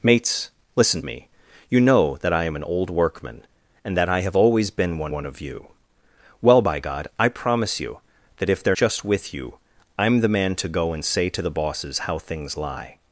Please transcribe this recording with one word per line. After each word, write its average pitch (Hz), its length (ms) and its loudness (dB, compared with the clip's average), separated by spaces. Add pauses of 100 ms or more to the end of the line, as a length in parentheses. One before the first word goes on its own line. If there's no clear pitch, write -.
"Mates, - 460 2 (260)
listen - 300 2
me. - 220 -12 (420)
You 123 100 4
know 101 420 4
that 87 120 0
I 82 100 0
am 80 120 -4
an 73 80 -8
old 90 260 -2
workman, 80 520 -2 (420)
and 98 120 -4
that 87 140 2
I 92 120 0
have 92 140 -4
always 110 340 4
been 87 280 -2
one 76 160 -6
one 73 160 -6
of 69 140 -12
you. 65 280 -12 (720)
Well, 120 200 8
by 78 180 0
God! 71 280 -8 (120)
I 117 80 4
promise 117 520 -2
you, - 200 -8 (380)
that 92 120 0
if 95 140 0
they're 95 120 4
just - 300 0
with 101 300 -2
you, 64 240 -10 (400)
I'm 117 220 2
the 113 80 2
man 95 280 0
to 92 120 -6
go 82 260 -2
and 78 100 -6
say 90 260 -2
to - 120 -6
the 85 80 -2
bosses 76 500 -6
how 82 180 -6
things 76 380 -10
lie. 69 420 -10 (140)